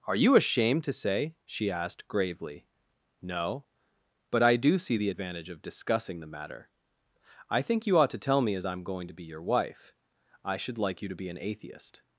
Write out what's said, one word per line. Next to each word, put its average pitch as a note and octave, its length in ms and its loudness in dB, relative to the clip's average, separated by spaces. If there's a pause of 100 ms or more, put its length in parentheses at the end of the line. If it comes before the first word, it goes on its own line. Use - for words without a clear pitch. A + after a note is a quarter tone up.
"Are F#2+ 100 0
you G3 200 6
ashamed C3 500 4
to D3 80 -2
say?" A#2 420 -2 (100)
she - 240 -4
asked, F2 380 -6
gravely. E2+ 580 -4 (560)
"No; F2+ 440 -4 (640)
but A#2+ 100 4
I A#2+ 140 8
do C#3 220 4
see B2 200 0
the G#2 140 2
advantage F2+ 420 -6
of E2+ 120 -12
discussing F#2+ 580 -2
the D#2+ 80 -12
matter." D2+ 420 -12 (800)
"I - 120 2
think A3+ 260 0
you F#3+ 100 6
ought D3 140 6
to - 60 -6
tell C3+ 240 4
me G#2+ 140 2
as F#2 120 -2
I'm F#2 180 -4
going F#2 240 -4
to F2 60 -12
be E2+ 100 -12
your D#2+ 180 -10
wife. G2 520 -2 (500)
I G2 140 -2
should A#2 200 -8
like G2 240 -2
you G2+ 80 -6
to F#2 60 -6
be F#2 140 -8
an E2+ 80 -8
atheist." - 640 -10 (180)